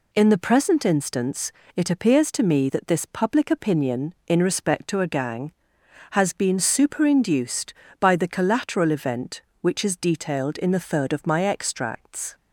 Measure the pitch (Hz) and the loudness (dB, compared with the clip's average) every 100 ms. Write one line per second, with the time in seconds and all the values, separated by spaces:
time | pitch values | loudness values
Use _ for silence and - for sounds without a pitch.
0 | _ - 214 208 - 247 - 320 202 151 | _ 4 4 4 2 2 4 2 2 0
1 | - 131 123 - - _ - - 175 175 | 0 -4 -4 -4 -10 _ -10 -6 -2 0
2 | 220 277 302 - 202 143 135 - - 165 | 4 4 2 0 2 2 2 -2 -2 -2
3 | - - 226 302 - 320 - 170 135 123 | -2 -4 0 0 0 -2 0 0 0 -2
4 | 147 _ - 170 185 - - 147 - 196 | -6 _ 0 2 2 0 -2 -4 -4 -4
5 | 180 147 123 117 143 _ _ _ _ - | -2 -2 -4 -6 -10 _ _ _ _ -20
6 | - 208 185 - 190 185 - - 285 - | -4 0 0 0 0 2 0 2 0 2
7 | 294 277 214 143 123 - - - - _ | 2 4 2 0 -2 -6 -8 -16 -20 _
8 | 190 180 180 - 185 240 - 208 165 151 | 2 2 0 -2 0 0 -2 0 0 0
9 | 135 120 131 - _ _ 170 - 208 180 | -2 -6 -8 -14 _ _ -4 -2 -4 -2
10 | 180 160 - 139 135 - 180 185 - 156 | -2 -2 -4 -4 -4 -2 -2 -2 -2 -2
11 | 135 147 - 156 196 - - - 123 - | -2 -4 -2 0 -2 -4 -6 -6 -8 -8
12 | _ - - - _ | _ -14 -12 -14 _